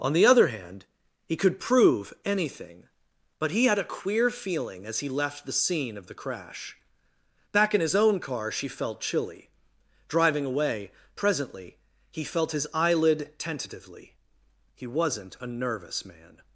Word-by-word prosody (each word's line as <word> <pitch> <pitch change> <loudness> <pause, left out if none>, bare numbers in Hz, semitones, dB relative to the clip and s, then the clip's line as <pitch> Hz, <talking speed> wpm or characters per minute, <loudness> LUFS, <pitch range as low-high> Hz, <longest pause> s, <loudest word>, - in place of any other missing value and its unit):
On 135 - 0
the 170 - +7
other 255 -1 +9
hand 95 -3 -10 0.4
He 165 - -3
could 190 0 +2
prove 230 - +4
anything, 150 - -4 0.5
but 155 -1 -1
he 230 +7 +4
had 210 -5 +4
a 195 - -2
queer 225 +5 0
feeling 180 - -5
as 110 0 -3
he 145 - -4
left 145 +1 -3
the - - -6
scene 135 - +1
of 95 - -14
the - - -13
crash. - - -9 0.8
Back 210 +1 +5
in 210 - +5
his 165 +2 +1
own 210 -1 +5
car 115 -8 -5
she 140 - -3
felt 115 -5 -6
chilly. - - -4 0.6
Driving 160 -3 +3
away, 130 -8 -2 0.2
presently, 140 - -2 0.3
he 155 - -6
felt 160 +1 -1
his 150 -1 -1
eyelid 160 -2 +2
tentatively. 160 -4 -9 0.6
He 125 - -10
wasn't 120 - -2
a 125 - -9
nervous 120 -6 -4
man. - - -21
150 Hz, 155 wpm, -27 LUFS, 120-180 Hz, 0.8 s, other